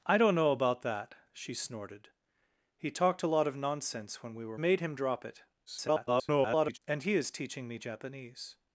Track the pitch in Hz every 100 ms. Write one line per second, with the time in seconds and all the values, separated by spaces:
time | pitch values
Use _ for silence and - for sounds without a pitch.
0 | - 208 226 175 156 131 131 123 123 104
1 | 107 - _ - - 120 - 113 101 104
2 | 110 _ _ _ _ _ _ _ 151 -
3 | 180 180 165 160 147 135 139 147 - 117
4 | 104 - 117 113 113 110 165 185 170 135
5 | 135 123 117 - _ _ - - - 156
6 | - 123 - 147 135 156 151 - - 151
7 | 175 196 123 - 135 - 120 117 123 110
8 | 131 135 123 120 - - _